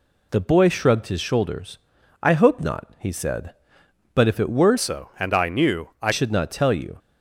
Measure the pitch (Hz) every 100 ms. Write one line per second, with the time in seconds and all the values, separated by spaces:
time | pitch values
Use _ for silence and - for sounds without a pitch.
0 | _ _ _ 110 90 165 185 - 131 113
1 | - 90 - 123 92 - 92 - _ _
2 | _ _ - 160 240 - 80 - - _
3 | 98 85 76 58 85 _ _ _ _ _
4 | _ - 113 - 104 123 185 247 - 73
5 | - - 95 98 87 98 160 87 80 _
6 | 110 - 123 104 78 - 139 92 60 -
7 | _ _